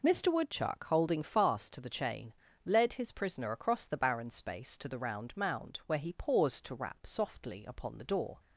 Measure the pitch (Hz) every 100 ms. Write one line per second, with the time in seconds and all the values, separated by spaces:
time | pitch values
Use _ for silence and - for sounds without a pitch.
0 | 302 359 359 330 311 - - - - 160
1 | 165 160 151 220 185 107 - - 123 -
2 | 127 110 113 - _ _ - 214 240 -
3 | 233 - 190 - 113 113 - 233 - 143
4 | 131 117 117 - - 90 127 - 139 127
5 | 123 104 120 - 196 123 113 - - 151
6 | 160 - - 240 143 - - 127 113 -
7 | - - 208 - 123 98 104 - 117 110
8 | 120 131 - - _